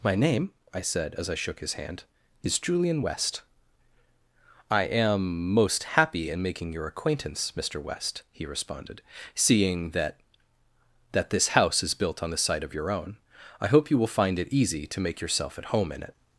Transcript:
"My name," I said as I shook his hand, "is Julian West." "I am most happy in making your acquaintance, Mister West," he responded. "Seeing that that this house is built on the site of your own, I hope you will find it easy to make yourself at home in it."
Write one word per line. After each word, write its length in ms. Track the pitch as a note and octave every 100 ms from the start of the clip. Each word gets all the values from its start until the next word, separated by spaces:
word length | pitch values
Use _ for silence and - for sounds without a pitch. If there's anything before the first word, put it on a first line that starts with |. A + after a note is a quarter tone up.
"My 120 | G#2+
name," 360 | F#2+ D#3 A#2+ F#3+ _ _
I 80 | F#2
said 320 | - - D2+
as 160 | - F2
I 60 |
shook 240 | D#2+ - D#2
his 140 | -
hand, 320 | - D2 - - _ _ _
"is 160 | - -
Julian 460 | - F3 F3 D#3+
West." 400 | B2 D#2 - - _ _ _ _ _ _ _ _ _ _ _ - _
"I 140 | G#2+
am 680 | F#2 A#2 A2+ G2+ F#2 E2+ F2
most 320 | G#2+ G2+ -
happy 460 | - - D#3 F2 D#2
in 120 | E2+
making 300 | F#2 F2 E2+
your 140 | D#2+ D#2
acquaintance, 680 | - D#3 D3+ - D#2+ -
Mister 280 | - - D2+
West," 400 | D2 - - - _
he 140 | - D2
responded. 560 | C#2+ - - - - _ - -
"Seeing 560 | - - A2 F#2+ F2+ E2+
that 280 | E2+ D2+ - _ _ _ _ _ _ _ _ _
that 200 | G2 -
this 160 | G2 -
house 360 | C3+ F2+ -
is 160 | F2+ -
built 240 | F2+ -
on 60 | E2+
the 80 | E2
site 260 | - D#2
of 100 | D#2+
your 160 | - F#2
own, 280 | G2+ E2+ G#2 _ - - -
I 80 | -
hope 220 | D3 D3+
you 80 | C3+
will 100 | A2+
find 320 | - F#2+ F2+
it 140 | F2
easy 340 | C#3 G#2+ D#2+ D2
to 140 | -
make 180 | F2+ -
yourself 380 | E2+ - C#2 -
at 80 | -
home 260 | A2 E2+
in 100 | C#2+
it." 140 | - _ _